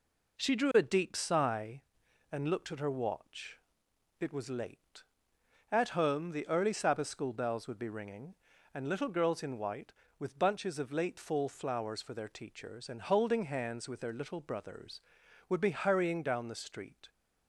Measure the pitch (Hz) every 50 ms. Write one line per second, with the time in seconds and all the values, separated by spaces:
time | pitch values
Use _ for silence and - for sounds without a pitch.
0 | _ _ _ _ _ _ _ - - - 269 214 277 277 - 220 151 131 185 190
1 | 175 - - - - - 180 156 143 123 113 107 107 110 120 139 _ _ _ _
2 | _ _ _ _ _ _ - 143 143 151 180 - - - 160 135 147 147 135 131
3 | 120 107 - - - _ - - - - - _ _ _ _ _ _ _ _ _
4 | _ _ _ _ 170 151 151 143 117 131 127 120 113 - - _ _ _ _ -
5 | - _ _ _ _ _ _ _ _ _ _ _ _ _ 208 226 240 - - 175
6 | 160 147 143 151 165 175 156 151 - - 160 170 196 220 202 - - 165 143 156
7 | 147 - - - 151 131 113 117 123 117 117 113 - - 117 101 120 113 104 107
8 | 104 101 98 104 131 170 196 _ _ _ - - _ _ _ 143 131 139 180 190
9 | 285 262 175 175 170 165 165 - 160 143 131 110 104 101 104 131 208 - _ _
10 | _ _ _ _ 147 131 - - 175 190 208 202 - 190 151 147 143 127 143 156
11 | 170 180 - - - - 160 147 143 131 - - - 139 123 120 113 107 110 -
12 | - - 120 113 110 104 _ - 117 104 _ - 104 - 104 120 - - 120 117
13 | - - 190 208 233 226 233 233 196 135 143 135 120 117 117 120 - - 123 -
14 | - 117 113 120 143 - 175 175 147 - 127 101 - - - - - - - -
15 | _ _ _ _ _ - - - - _ 185 170 185 202 147 - - 196 196 185
16 | 180 170 170 170 147 139 123 120 117 117 110 - - - - 110 98 - - _
17 | - - _ _ _ _ _ _ _